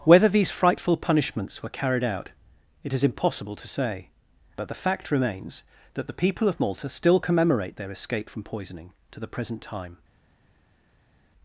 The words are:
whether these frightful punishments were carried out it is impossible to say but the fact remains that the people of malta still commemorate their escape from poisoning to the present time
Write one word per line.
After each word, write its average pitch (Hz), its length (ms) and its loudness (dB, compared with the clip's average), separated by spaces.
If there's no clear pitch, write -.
whether 185 260 10
these 196 200 4
frightful - 480 2
punishments 143 640 -2
were - 80 -10
carried 131 340 -2
out 104 280 -4
it 135 80 -6
is 131 120 0
impossible 113 520 -2
to - 120 -14
say 104 420 -4
but 104 120 -6
the - 120 -8
fact - 300 -4
remains 123 520 -2
that 135 140 -6
the 127 80 -10
people 196 340 0
of 175 100 -2
malta 113 300 -2
still 180 320 4
commemorate 165 560 2
their 98 140 -8
escape 104 400 -6
from 107 160 -10
poisoning 90 480 -10
to - 80 -16
the 110 80 -8
present 113 340 -8
time 90 380 -10